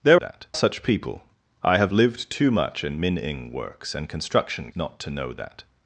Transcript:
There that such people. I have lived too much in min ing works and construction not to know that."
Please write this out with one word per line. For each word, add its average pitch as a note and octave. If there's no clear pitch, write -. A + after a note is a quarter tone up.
There E3
that -
such -
people. D#2
I F2+
have G2
lived A#2
too C#3
much F2
in D2
min F2+
ing B1+
works B1
and D2+
construction -
not E2+
to -
know C2+
that." -